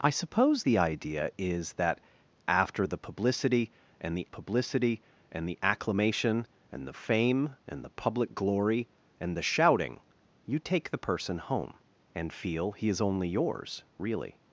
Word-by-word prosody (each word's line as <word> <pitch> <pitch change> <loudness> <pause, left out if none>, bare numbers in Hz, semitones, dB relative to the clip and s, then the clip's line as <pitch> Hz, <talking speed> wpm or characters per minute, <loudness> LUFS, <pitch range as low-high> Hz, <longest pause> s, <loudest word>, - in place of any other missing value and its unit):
'I 145 - +6
suppose 230 - +3
the 115 - +4
idea 75 -2 0
is 90 -4 -2
that, - - 0 0.5
after - - +3
the - - -5
publicity 125 +1 +1 0.3
and 85 +1 -3
the 90 - -5
publicity 120 +1 0 0.3
and 80 +1 -4
the 90 - -6
acclamation 110 +3 +2 0.2
and 65 +2 -9
the 65 - -10
fame 125 +5 +2
and - - -10
the - - -14
public 120 0 -1
glory 100 +4 +1 0.3
and 85 0 -4
the 85 - -3
shouting, - - +4 0.4
you 135 +7 -1
take 170 +2 -1
the - - -3
person 90 - -2
home, 80 - -4 0.4
and 80 -1 -5
feel 85 +1 -3
he 110 +1 -2
is 100 - +1
only 95 -4 +1
yours, - - -2 0.2
really.' - - -4
105 Hz, 155 wpm, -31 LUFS, 85-120 Hz, 0.5 s, I